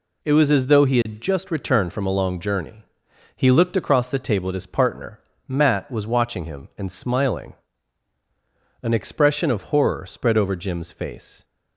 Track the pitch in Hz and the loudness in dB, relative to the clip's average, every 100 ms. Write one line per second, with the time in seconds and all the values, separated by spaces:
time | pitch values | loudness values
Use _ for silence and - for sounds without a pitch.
0 | _ _ 156 147 143 143 127 143 139 127 | _ _ 0 4 4 2 6 4 6 2
1 | 110 107 - 190 - 156 - 123 90 104 | 0 -4 -2 -2 -2 -8 0 0 2 -2
2 | 98 98 92 90 98 98 69 107 _ _ | -2 0 0 -2 -2 -4 -6 -14 _ _
3 | _ _ _ _ 127 127 175 190 - 135 | _ _ _ _ 4 4 4 0 0 0
4 | 120 135 - 101 92 92 - - 127 65 | 0 -6 -2 -2 -2 -6 -6 0 0 -2
5 | 69 107 _ _ - 135 143 107 - 113 | -14 -16 _ _ -8 0 2 2 -4 -6
6 | 107 120 117 95 80 71 73 - 95 - | -2 -2 -2 -4 -8 -10 -14 -8 -8 -6
7 | 123 123 139 80 55 - _ _ _ _ | -4 -2 -2 -4 -8 -20 _ _ _ _
8 | _ _ _ _ _ _ _ _ 120 113 | _ _ _ _ _ _ _ _ -2 -2
9 | - - 147 147 160 104 - 147 123 73 | -2 2 2 2 -2 -2 0 2 2 0
10 | 92 - 120 110 98 92 95 87 80 - | -10 -4 0 2 0 -2 -4 -4 -6 -8
11 | 78 62 - - _ _ _ | -10 -8 -16 -20 _ _ _